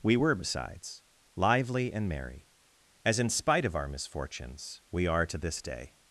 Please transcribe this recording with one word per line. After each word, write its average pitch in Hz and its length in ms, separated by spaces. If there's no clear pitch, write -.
We 113 140
were 143 180
besides, - 680
lively 123 560
and 104 160
merry, 65 400
as 110 160
in 120 80
spite 156 380
of 82 100
our 71 100
misfortunes 67 960
we 90 160
are 82 180
to 82 140
this 80 200
day. 64 380